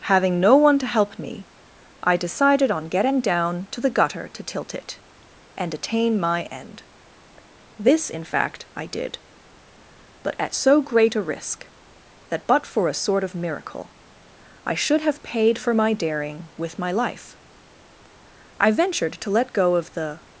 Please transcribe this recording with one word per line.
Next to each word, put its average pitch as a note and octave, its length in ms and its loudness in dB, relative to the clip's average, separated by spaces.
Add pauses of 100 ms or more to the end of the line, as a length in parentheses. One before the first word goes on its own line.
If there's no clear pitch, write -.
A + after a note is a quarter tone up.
Having F#3 340 2
no G#3 180 8
one D4 220 6
to C4 80 -4
help G#3+ 320 0
me, - 280 -10 (540)
I F3+ 160 2
decided C4+ 540 2
on D#3+ 140 -4
getting A#3+ 360 0
down F3 480 -2
to - 100 -10
the B3 120 0
gutter - 380 0
to - 140 -14
tilt - 300 -8
it, - 260 -12 (560)
and F3 180 -6
attain A3+ 460 0
my E3+ 260 0
end. - 380 -16 (920)
This C#4+ 320 4
in D#3+ 140 -8
fact - 420 -2 (100)
I D#3+ 120 -10
did, - 320 -8 (1040)
but - 160 -4
at - 160 -4
so C#4+ 260 6
great A3+ 340 4
a A3 60 0
risk - 460 -8 (600)
that D#3+ 180 -4
but - 180 2
for F#3+ 220 -2
a C#3+ 60 0
sort G3 300 -2
of F3+ 120 -8
miracle - 580 -8 (720)
I - 80 -2
should D4 280 0
have D4+ 220 -2
paid A3+ 360 2
for A#3+ 140 -2
my A3 200 2
daring D#3 640 -4
with E3 220 -6
my F3+ 120 -4
life. - 460 -4 (1200)
I G#3+ 120 4
ventured A3+ 420 0
to - 160 -10
let A3+ 240 0
go F3+ 220 2
of E3+ 180 -4
the D#3 280 -8 (180)